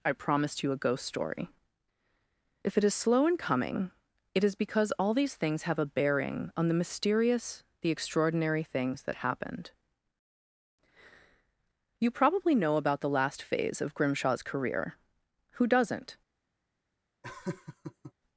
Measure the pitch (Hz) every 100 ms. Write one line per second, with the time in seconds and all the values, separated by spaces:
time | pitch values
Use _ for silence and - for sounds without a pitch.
0 | 156 135 - 143 147 - 143 135 123 123
1 | - - 78 - - _ _ _ _ _
2 | _ _ _ _ _ _ 196 208 202 -
3 | 226 247 311 349 - 127 76 - 185 _
4 | _ _ _ 185 202 196 208 214 208 -
5 | 196 226 277 - 156 156 175 160 147 -
6 | 143 143 135 139 170 - 165 165 175 -
7 | 208 214 233 240 - - _ _ 165 156
8 | - 160 160 165 160 156 160 135 127 135
9 | - - 123 - - - - _ _ _
10 | _ _ _ _ _ _ _ _ _ _
11 | - - _ _ _ _ _ _ _ _
12 | 233 - 277 381 349 269 160 151 147 143
13 | 143 139 135 - - - - - - -
14 | 143 139 135 120 - 139 135 - 78 -
15 | _ _ _ _ _ - 240 247 226 104
16 | - - _ _ _ _ _ _ _ _
17 | _ _ - - - - - - - _
18 | - _ _